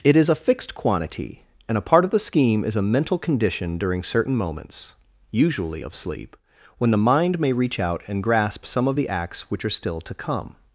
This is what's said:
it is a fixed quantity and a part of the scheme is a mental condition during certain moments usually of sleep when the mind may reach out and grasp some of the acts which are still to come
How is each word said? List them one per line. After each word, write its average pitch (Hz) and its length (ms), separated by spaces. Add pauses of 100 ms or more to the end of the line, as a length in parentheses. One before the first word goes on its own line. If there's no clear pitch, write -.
it 147 140
is 156 120
a 160 60
fixed - 400
quantity 82 680 (240)
and 113 80
a 101 60
part 175 240
of 190 40
the 214 100
scheme 117 440
is 104 100
a 104 80
mental 131 360
condition 98 600
during 90 240
certain 120 320
moments 85 600 (360)
usually 98 540
of 62 140
sleep - 420 (400)
when 120 140
the 107 80
mind 156 400
may 147 120
reach 123 280
out 87 280
and 98 160
grasp 110 440
some 127 200
of 135 100
the 139 120
acts - 420
which 98 140
are 110 60
still 85 320
to - 120
come - 420 (180)